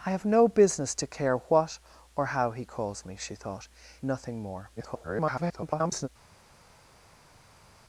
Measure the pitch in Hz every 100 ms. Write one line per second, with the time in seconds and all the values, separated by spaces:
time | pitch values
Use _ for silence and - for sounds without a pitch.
0 | 185 190 208 220 233 - 196 - 135 -
1 | 139 - 139 127 - 156 160 - - -
2 | - - 131 135 120 117 117 - 104 101
3 | 92 95 - 104 104 98 - - - -
4 | 135 127 - 117 101 92 101 - - -
5 | 160 - 156 131 170 - 160 156 165 -
6 | 139 - - - - - - - - -
7 | - - - - - - - -